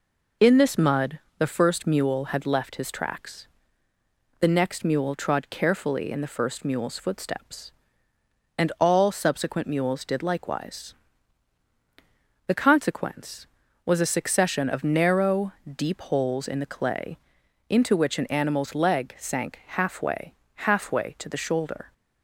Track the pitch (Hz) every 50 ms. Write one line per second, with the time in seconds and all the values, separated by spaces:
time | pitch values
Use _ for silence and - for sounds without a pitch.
0 | _ _ _ _ _ _ _ _ 214 240 254 262 277 262 - - 160 147 139 135
1 | 135 131 151 - _ _ _ _ 156 147 - - 175 170 175 - - 165 156 143
2 | 139 135 131 131 139 - - 139 - 143 139 135 131 - - - 131 - - -
3 | - - - - - - - - - _ _ _ _ _ _ _ _ _ _ _
4 | _ _ _ _ _ _ _ _ - 165 170 175 180 - - - - 165 156 147
5 | 135 139 139 - - - 147 143 - _ - - - 160 190 - - 147 139 -
6 | - - - 147 147 147 - - 120 131 - - - 143 131 123 113 123 - -
7 | - 185 190 - - - - - _ _ - - - - _ _ _ _ _ _
8 | _ _ _ _ _ _ _ _ _ _ _ - 170 160 - _ - 170 180 185
9 | 196 202 190 - - 160 147 - - 160 - 170 - - 147 139 135 127 131 135
10 | - - 135 135 165 180 180 170 - - 69 - - - - - - - - _
11 | _ _ _ _ _ _ _ _ _ _ _ _ _ _ _ _ _ _ _ -
12 | _ _ _ _ _ _ _ _ _ - 185 - - 269 302 294 - - - -
13 | - - - - - - - - - _ _ _ _ _ _ _ _ - 175 170
14 | 175 - - 175 - - - - 185 180 - - 139 131 - 135 - 151 151 160
15 | 170 180 185 190 196 196 190 196 202 196 - _ _ 151 139 - 143 156 185 -
16 | - - - 139 131 127 127 135 139 - 135 139 139 _ - - 131 127 - -
17 | 50 - 165 _ _ _ _ _ _ _ _ _ _ _ 196 233 247 - 214 170
18 | 156 139 - - 135 - 139 147 147 151 147 143 139 - - 147 160 190 175 135
19 | 120 - - - - - - 131 120 - - - _ - - - 185 190 - -
20 | - 71 - - - - _ _ _ _ _ - - - 208 196 - - - 120
21 | - - - - - 160 - - - - 165 165 160 - - - - - _ _
22 | _ _ _ _